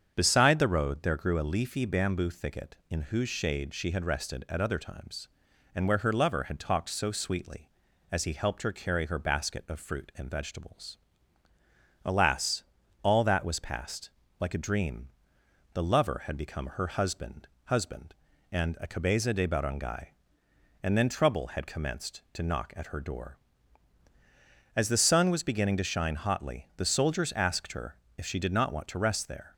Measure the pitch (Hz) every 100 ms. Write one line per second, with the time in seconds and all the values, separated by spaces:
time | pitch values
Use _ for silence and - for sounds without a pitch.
0 | _ - - 127 131 156 135 85 71 71
1 | 90 78 90 85 76 95 123 139 120 92
2 | 98 92 87 - 73 - - - _ 82
3 | 73 113 123 - 82 71 69 - 90 92
4 | 85 71 - 69 - 85 107 87 - -
5 | - - - _ _ _ _ 90 92 104
6 | 113 110 160 80 - 76 - 90 - -
7 | 104 104 - 90 - - - _ _ _
8 | _ 85 - 78 104 - 113 - - 87
9 | 76 80 71 71 - - - 73 - 69
10 | 67 - 65 76 76 - - - - -
11 | _ _ _ _ _ _ _ _ _ _
12 | - 95 82 65 - - _ _ _ _
13 | 101 110 110 95 85 80 - 60 - -
14 | - _ _ _ 98 90 90 104 82 58
15 | 64 _ _ _ _ _ _ 90 85 127
16 | 131 60 - 71 76 76 69 - 90 -
17 | 95 - - - - _ - 123 - 60
18 | 80 - _ _ _ 90 82 80 98 -
19 | 90 110 117 98 90 80 71 69 64 62
20 | - _ _ _ _ _ _ _ - 104
21 | 123 - 156 92 62 - - 80 73 58
22 | - - _ - 85 73 57 - 82 73
23 | 69 62 60 - _ _ _ _ _ _
24 | _ _ _ _ _ - _ - 107 113
25 | - 165 180 175 - 107 101 98 92 -
26 | 82 73 104 95 69 62 - - 90 -
27 | 147 160 160 - 90 - - - 58 -
28 | _ - - 95 90 101 131 76 - 90
29 | 110 - - - -